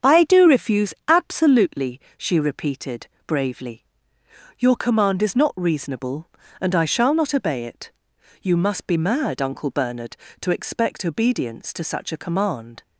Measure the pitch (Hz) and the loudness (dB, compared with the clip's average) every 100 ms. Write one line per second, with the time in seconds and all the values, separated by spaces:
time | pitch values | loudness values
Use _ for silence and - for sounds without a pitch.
0 | - 330 330 370 359 269 - 208 208 - | 6 4 6 6 8 6 2 0 0 -4
1 | - 339 - - 311 247 196 - 131 123 | 0 0 0 0 4 4 2 -2 -6 -8
2 | _ _ - 170 147 - 151 135 139 120 | _ _ -2 0 0 -2 -6 -6 -8 -10
3 | - _ - 147 135 120 127 117 _ _ | -12 _ -4 -2 -2 -4 -12 -12 _ _
4 | _ _ _ - - _ 254 254 240 220 | _ _ _ -20 -20 _ 2 2 0 2
5 | 202 190 208 240 302 - 175 151 - 131 | 2 2 0 2 0 0 -2 -2 -4 -6
6 | 127 139 - _ _ - 185 175 160 - | -6 -8 -10 _ _ -6 -2 0 0 0
7 | 247 311 302 285 - 131 120 - - _ | 2 2 0 -2 -2 -4 -8 -12 -20 _
8 | _ _ _ _ 185 170 190 196 - 165 | _ _ _ _ 0 2 0 -4 -4 -2
9 | 165 269 247 131 135 131 139 147 123 120 | 0 -2 -2 -2 -4 -2 -4 -2 -2 -4
10 | 117 - - - - 175 - - 233 - | -10 -14 -20 -8 -4 -4 -6 -4 -4 -2
11 | 175 156 233 240 120 113 - - 165 - | -6 0 0 0 -6 -8 -14 -10 -8 -8
12 | - 160 - 175 202 123 113 117 _ | -8 -10 -4 -2 -2 -4 -10 -20 _